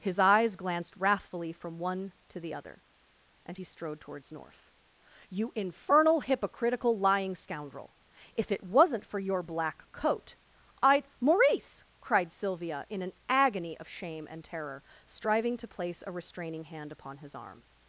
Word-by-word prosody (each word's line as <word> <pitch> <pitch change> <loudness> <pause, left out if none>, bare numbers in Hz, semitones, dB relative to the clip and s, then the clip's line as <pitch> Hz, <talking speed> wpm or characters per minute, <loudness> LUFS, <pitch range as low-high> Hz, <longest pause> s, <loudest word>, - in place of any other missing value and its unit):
His 190 -3 -2
eyes 205 +2 +6
glanced 180 0 -5
wrathfully 185 -4 0
from 170 -1 -11
one 185 +2 -5 0.2
to 180 - -11
the 165 -2 -8
other; - - -14 0.6
and 175 +2 -12
he 185 - -10
strode 155 -3 -8
towards 145 -1 -13
North. 155 - -18 0.6
"You 215 +5 -4
infernal 290 - +4
hypocritical 240 -2 0
lying 195 -1 +2
scoundrel, 150 -4 -8 0.4
if 225 - -3
it 200 - -2
wasn't 235 - +5
for 205 - -6
your 190 -2 -2
black 165 -2 -5
coat, - - -3 0.4
I'd" 275 +1 +7 0.2
"Maurice!" 335 - +4 0.2
cried 175 -3 +2
Sylvia, 170 -5 -3
in 205 -2 -6
an 180 +1 -6 0.2
agony 235 -12 +3
of 160 - -15
shame 160 -4 -9
and 160 0 -12
terror, 150 -4 -9 0.2
striving 225 +3 +1
to 235 - -10
place 175 -4 -4
a 195 - -7
restraining 165 -2 -7
hand 155 -1 -12
upon 135 -2 -14
his 145 -1 -14
arm. - - -15
185 Hz, 155 wpm, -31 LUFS, 165-215 Hz, 0.6 s, I'd